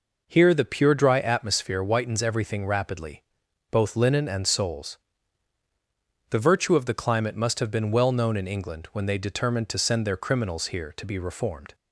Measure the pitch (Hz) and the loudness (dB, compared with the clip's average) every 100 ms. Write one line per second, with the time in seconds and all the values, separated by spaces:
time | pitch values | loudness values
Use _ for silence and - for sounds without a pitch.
0 | _ _ _ 165 175 156 123 - 143 143 | _ _ _ 6 6 6 0 2 4 6
1 | 139 131 117 120 107 - - 95 98 117 | 4 4 2 -2 0 -4 -2 -4 0 0
2 | 123 110 113 110 104 104 98 101 95 87 | 0 -2 0 -2 -2 -4 -2 -2 -2 -8
3 | 78 71 _ _ _ _ _ 113 107 113 | -10 -14 _ _ _ _ _ 0 2 2
4 | 123 143 147 95 98 - 95 73 - - | 2 2 -2 -2 -2 0 -2 -4 -12 -16
5 | _ _ _ _ _ _ _ _ _ _ | _ _ _ _ _ _ _ _ _ _
6 | _ _ _ 120 127 185 - 165 123 113 | _ _ _ 0 4 2 4 2 2 -4
7 | - 113 107 101 117 - 113 110 107 113 | 0 0 0 -2 -4 -2 -2 -2 0 2
8 | 127 123 117 107 92 101 90 80 - 104 | 2 2 0 -2 -2 -6 -6 -10 -8 -4
9 | 98 101 98 - 123 120 113 104 - 117 | -2 -2 -4 -2 -2 -2 -2 -4 0 0
10 | 104 92 - 131 104 82 - 92 76 - | 0 -4 -2 -2 -2 -6 -6 -6 -8 -12
11 | 98 98 87 - 113 73 - _ _ | -8 -6 -6 -4 -6 -6 -16 _ _